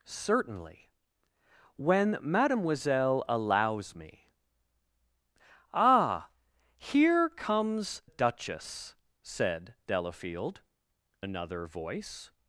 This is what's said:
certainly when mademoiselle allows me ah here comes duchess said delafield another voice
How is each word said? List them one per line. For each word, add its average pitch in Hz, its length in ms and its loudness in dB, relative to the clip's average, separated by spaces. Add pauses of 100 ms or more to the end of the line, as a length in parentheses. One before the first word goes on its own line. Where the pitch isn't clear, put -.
certainly 101 840 -4 (840)
when 196 460 2
mademoiselle 151 1080 2
allows 107 680 2
me 80 320 -18 (1500)
ah 185 560 4 (460)
here 330 540 4
comes 220 760 -4
duchess - 920 -4 (260)
said 87 540 -4 (100)
delafield 90 760 -4 (600)
another 87 460 -6
voice 87 640 -10 (180)